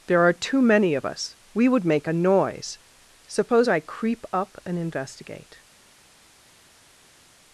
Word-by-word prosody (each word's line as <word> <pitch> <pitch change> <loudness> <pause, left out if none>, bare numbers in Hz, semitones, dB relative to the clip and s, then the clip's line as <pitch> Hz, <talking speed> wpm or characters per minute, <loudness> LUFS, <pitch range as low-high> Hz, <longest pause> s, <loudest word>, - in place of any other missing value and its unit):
"There 175 -2 +4
are 175 0 +6
too 260 +9 0
many 210 -9 +4
of 130 - -5
us. - - -7 0.2
We 235 +5 +3
would 255 -5 +2
make 155 -1 0
a 160 - -2
noise. 185 +3 0 0.5
Suppose 235 +2 +2
I 170 -8 +2
creep 225 +8 -6
up 190 +1 -5
and 175 -1 -5
investigate." 165 -6 -10
185 Hz, 135 wpm, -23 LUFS, 170-225 Hz, 0.5 s, are